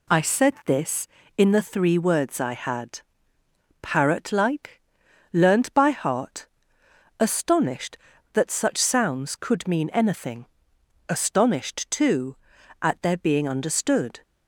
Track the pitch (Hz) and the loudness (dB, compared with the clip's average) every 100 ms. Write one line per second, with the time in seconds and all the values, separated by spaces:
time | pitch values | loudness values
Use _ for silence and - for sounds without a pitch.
0 | _ 165 - - 269 - - 135 160 - | _ 0 0 2 0 0 -2 -2 -2 -8
1 | - _ _ - 196 208 208 202 180 170 | -10 _ _ 2 4 4 0 0 2 2
2 | 175 165 131 - 123 123 - 120 117 - | 2 0 0 -4 -4 -4 -6 -6 -8 -16
3 | _ _ _ _ _ _ _ _ - 165 | _ _ _ _ _ _ _ _ -2 2
4 | 139 165 - 208 214 294 - _ _ _ | 2 0 -2 0 0 -2 -10 _ _ _
5 | _ _ _ 175 180 208 247 - 285 262 | _ _ _ 4 4 4 2 4 2 2
6 | 151 127 - - - _ _ _ _ _ | -4 -4 -6 -14 -20 _ _ _ _ _
7 | _ _ 220 - - 339 156 131 - - | _ _ -2 -2 0 2 2 -4 -12 -16
8 | _ _ _ 214 202 - 220 - - 254 | _ _ _ -2 -2 -2 -4 -2 0 2
9 | 202 131 139 - - 220 185 170 156 214 | 0 -4 -8 -10 -4 -2 0 -2 0 0
10 | 220 - - 117 120 _ _ _ _ _ | 0 -2 -8 -12 -16 _ _ _ _ _
11 | - 170 - - 240 147 - - - - | -8 -4 0 2 2 2 -4 -10 -10 -2
12 | 294 151 131 - _ _ - - 165 - | 0 0 -4 -12 _ _ -20 -4 -4 -2
13 | 175 180 170 147 143 135 156 - - 269 | -2 -2 0 0 0 -4 -4 -4 0 0
14 | 123 - _ _ | -2 -10 _ _